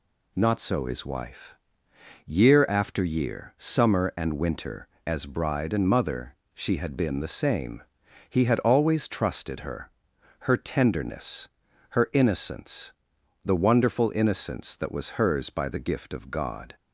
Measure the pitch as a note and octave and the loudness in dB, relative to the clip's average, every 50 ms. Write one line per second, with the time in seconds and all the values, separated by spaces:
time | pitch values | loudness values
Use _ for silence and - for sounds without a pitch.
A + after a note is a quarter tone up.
0 | _ _ _ _ _ _ _ F#2 G#2 A2+ A#2 - - - G2 D2+ C2 B1+ B1+ - | _ _ _ _ _ _ _ 2 4 4 2 0 -2 -2 -2 -2 -2 -2 -4 -6
1 | - C#2+ C2+ B1+ A#1+ B1 - - - - - _ _ _ _ _ _ _ _ _ | -6 -6 -6 -6 -6 -8 -14 -20 -20 -20 -20 _ _ _ _ _ _ _ _ _
2 | - - - - _ - D#2 F2 A2 C3 C#3+ D3 C#3+ - G2+ G2+ G2+ - _ - | -20 -20 -20 -20 _ -4 4 6 8 8 8 8 6 4 2 0 -2 0 _ 0
3 | F#2 E2+ D#2 D#2+ C#2+ A#1+ G#1 G1+ - - _ _ - - - - A#2+ A2+ G2+ F2+ | 0 0 0 0 -2 -2 -4 -10 -14 -18 _ _ -6 -2 2 4 4 4 4 4
4 | F#2 F#2+ - - E2 E2 D2+ C#2+ E2 E2+ D#2 - - C2+ G#1+ G1+ - _ _ _ | 2 0 -2 -2 -2 -2 0 0 0 0 -2 -2 -6 -10 -10 -10 -14 _ _ _
5 | _ E2 E2 D2+ C#2 C#2+ C2+ E2 E2 D#2 D2+ D2 D2+ E2 G2+ G#2 F#2+ F2+ A2 D#2+ | _ -4 -4 -4 -4 -6 -4 -2 -2 0 0 -2 -2 -2 0 2 2 4 2 2
6 | F2 D#2+ C2 B1 B1 B1 _ _ _ _ _ - - - F#2+ D2+ F2 D#2 C2+ B1+ | 2 0 -4 -6 -8 -12 _ _ _ _ _ -8 -2 -2 -2 -2 -2 -6 -4 -4
7 | F2+ D2+ C#2 C#2 D2+ - - - - C#3+ A#2+ D#2+ B1+ A#1 A#1 A#1 - _ _ _ | -2 -2 -2 -4 -4 -4 -4 -2 -2 -2 -2 -2 -4 -8 -10 -14 -16 _ _ _
8 | _ _ - - - _ - B2+ B2 A2+ A#2 A2 - A#2 B2 C#3+ D3+ D#3+ D#3+ D#3 | _ _ -20 -20 -20 _ 0 2 2 4 2 2 4 4 4 4 4 2 0 0
9 | - - - - B2 F#2 - - - - C2 B1+ - C#2 B1 - - _ _ _ | -2 -6 -2 -2 -2 -2 -2 -4 -8 -8 -10 -8 -8 -10 -10 -10 -12 _ _ _
10 | _ _ _ _ _ _ _ _ - - B2+ A#2 _ - - C#3+ B2+ A#2 F#2 D#2+ | _ _ _ _ _ _ _ _ 0 0 0 0 _ -4 0 2 2 4 2 0
11 | C2 A#1 A1 - - - - - - - _ _ _ _ _ _ _ _ - A#2+ | -4 -6 -10 -10 -10 -10 -10 -10 -12 -14 _ _ _ _ _ _ _ _ 0 0
12 | A#2+ - - C#3 C3 A2+ F#2 - - - C2+ - - - - - - - _ _ | 0 2 4 4 4 4 4 0 -4 -6 -8 -10 -10 -10 -8 -8 -10 -12 _ _
13 | _ _ _ _ _ _ _ _ _ G2 F#2+ E2+ F2 G#2+ A#2 B2 A#2 A#2 - - | _ _ _ _ _ _ _ _ _ 0 2 4 4 4 6 6 4 2 2 0
14 | A#2 G#2+ - G#2+ A2 A2 F#2+ - - - C2 - - - - _ - - - D2 | 0 0 2 2 2 2 2 0 -4 -6 -8 -8 -8 -10 -6 _ -6 -4 -4 -6
15 | C#2+ - - - A2+ F#2+ D#2 C#2 C2 - _ D#2 C#2+ C2+ B1+ C2+ C2 F2 D#2 - | -6 -6 -2 0 2 2 2 0 -2 -4 _ -4 -4 -4 -6 -6 -4 -4 -4 -4
16 | - - - B1+ A1 C2+ C2+ D#2 C#2+ B1 G#1+ G#1 - - - _ _ _ | -4 -10 -10 -10 -10 -6 -6 -4 -4 -4 -6 -10 -14 -18 -20 _ _ _